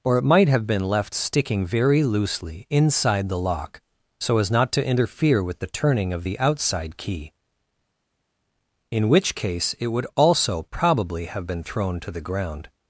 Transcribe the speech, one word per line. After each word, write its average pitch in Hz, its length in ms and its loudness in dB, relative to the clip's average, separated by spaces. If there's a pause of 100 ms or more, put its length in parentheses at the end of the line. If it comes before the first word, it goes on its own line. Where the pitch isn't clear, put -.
Or 123 140 4
it 127 60 0
might 165 260 6
have 120 160 2
been 104 180 0
left 101 300 -2
sticking 104 520 -2
very 131 380 2
loosely 101 680 -2
inside 131 600 2
the 95 80 -2
lock 90 440 -4 (380)
so 117 180 0
as 104 140 0
not 120 200 2
to 135 140 0
interfere 123 580 2
with 87 160 -6
the 92 80 -6
turning 107 460 0
of 87 120 -6
the 92 180 -4
outside 98 560 -2
key, 80 360 -8 (1600)
in 107 180 0
which 175 260 2
case 87 440 -4
it 120 100 -4
would 120 180 -4 (100)
also 139 540 4
probably 90 560 0
have 90 200 -8
been 87 180 -6
thrown 92 360 -4
to - 100 -10
the 82 100 -8
ground." 85 500 -6 (180)